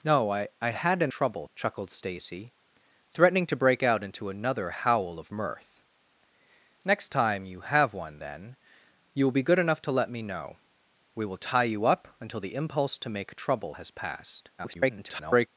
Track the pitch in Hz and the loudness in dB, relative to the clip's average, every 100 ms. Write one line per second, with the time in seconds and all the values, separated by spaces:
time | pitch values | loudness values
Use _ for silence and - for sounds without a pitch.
0 | 151 147 107 101 104 _ 120 113 170 185 | 4 4 4 0 -4 _ -4 0 0 2
1 | 147 - 135 98 73 - 117 - 95 - | 0 0 -2 -2 -10 -4 -4 -4 -8 -6
2 | 95 87 - 87 113 _ _ _ _ _ | -6 -6 -8 -10 -12 _ _ _ _ _
3 | _ - 175 185 175 135 131 127 127 110 | _ 6 6 6 0 4 4 6 4 2
4 | 98 - 101 98 120 123 90 - 123 117 | -2 -8 -8 -4 -4 -2 -4 0 2 4
5 | 90 82 78 104 92 - - _ _ _ | 2 -6 -8 -4 -4 -6 -16 _ _ _
6 | _ _ _ _ _ _ _ _ 185 202 | _ _ _ _ _ _ _ _ 0 0
7 | - 143 113 101 95 92 104 147 135 98 | 2 2 2 2 -6 -12 0 2 2 0
8 | 80 76 73 73 104 131 _ - _ _ | -10 -10 -12 -10 -14 -18 _ -20 _ _
9 | _ 139 135 127 131 180 165 156 - 131 | _ 2 2 4 4 4 4 0 0 0
10 | 101 120 110 90 71 - _ _ _ _ | 0 -4 -6 -6 -8 -14 _ _ _ _
11 | _ - 107 92 - 123 120 107 113 175 | _ -6 -4 -4 0 2 2 2 2 2
12 | - _ 110 113 95 131 156 143 139 - | -2 _ -10 -8 -6 -6 -2 0 -2 -4
13 | 123 104 95 - - 123 82 73 85 - | -6 -6 -8 -8 -2 -2 -2 -10 -14 -8
14 | 90 - - - - - 85 87 131 101 | -8 -8 -10 -12 -14 -12 -10 -2 -2 -2
15 | - - 78 120 120 | -10 -10 4 4 4